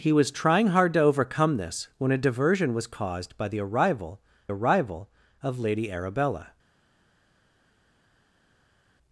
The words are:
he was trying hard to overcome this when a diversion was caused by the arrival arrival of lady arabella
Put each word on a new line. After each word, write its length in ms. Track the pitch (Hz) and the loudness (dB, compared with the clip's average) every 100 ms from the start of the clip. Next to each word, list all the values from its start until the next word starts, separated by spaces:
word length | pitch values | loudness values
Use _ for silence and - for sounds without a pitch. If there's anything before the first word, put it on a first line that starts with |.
he 100 | 156 | 4
was 200 | 151 135 | 4 2
trying 380 | - 160 170 226 | 0 2 2 4
hard 240 | 180 180 | 4 4
to 60 | 165 | 4
overcome 560 | 147 135 123 - 160 127 | 4 4 -2 0 0 0
this 300 | 82 - - _ | -6 -10 -14 _
when 100 | 131 | -2
a 80 | 135 | 2
diversion 560 | 135 117 147 190 156 | 0 0 0 2 0
was 140 | 113 - | -2 -6
caused 500 | - 101 90 90 - | -8 -6 -6 -10 -8
by 120 | 104 | -6
the 100 | 104 | -4
arrival 600 | 101 117 190 131 82 92 _ _ - | -4 0 0 0 -8 -14 _ _ -10
arrival 600 | 101 120 190 120 85 101 _ _ _ | -2 2 2 0 -8 -12 _ _ _
of 160 | 139 123 | -8 -4
lady 320 | 110 107 113 | -2 -2 -4
arabella 640 | 87 92 107 139 82 87 _ _ _ _ _ _ _ _ _ _ _ _ _ _ _ _ _ _ _ _ _ _ _ _ _ _ | -6 -6 -2 -2 -4 -12 _ _ _ _ _ _ _ _ _ _ _ _ _ _ _ _ _ _ _ _ _ _ _ _ _ _